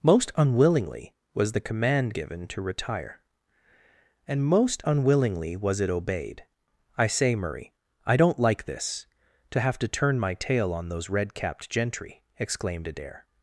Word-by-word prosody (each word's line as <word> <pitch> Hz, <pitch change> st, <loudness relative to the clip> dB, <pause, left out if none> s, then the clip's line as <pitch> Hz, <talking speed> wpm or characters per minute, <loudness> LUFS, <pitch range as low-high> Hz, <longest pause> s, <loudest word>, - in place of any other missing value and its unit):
Most 195 Hz, +11 st, +6 dB
unwillingly 145 Hz, +1 st, +3 dB, 0.2 s
was 105 Hz, +1 st, +1 dB
the -, -, -1 dB
command 120 Hz, +1 st, 0 dB
given 85 Hz, -2 st, -8 dB
to -, -, -7 dB
retire, 95 Hz, -1 st, -6 dB, 1.1 s
and 140 Hz, 0 st, -1 dB
most 230 Hz, -, +4 dB
unwillingly 130 Hz, -, +2 dB
was 100 Hz, 0 st, -1 dB
it 95 Hz, -, +1 dB
obeyed. 90 Hz, +1 st, -4 dB, 0.5 s
"I 115 Hz, -, +4 dB
say, 125 Hz, +2 st, +3 dB
Murray, 90 Hz, -7 st, -7 dB, 0.3 s
I -, -, +4 dB
don't 165 Hz, -1 st, +5 dB
like 115 Hz, -3 st, +2 dB
this -, -, -5 dB, 0.4 s
to -, -, +1 dB
have 130 Hz, 0 st, +1 dB
to 120 Hz, -, -1 dB
turn 140 Hz, +3 st, +1 dB
my 95 Hz, -5 st, -1 dB
tail 110 Hz, -5 st, 0 dB
on 85 Hz, 0 st, -6 dB
those 85 Hz, +1 st, -6 dB
red 100 Hz, +1 st, -1 dB
capped -, -, -6 dB
gentry," 115 Hz, 0 st, -4 dB, 0.2 s
exclaimed 85 Hz, -2 st, -4 dB
Adair. 80 Hz, -, -11 dB
115 Hz, 150 wpm, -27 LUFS, 95-140 Hz, 1.1 s, Most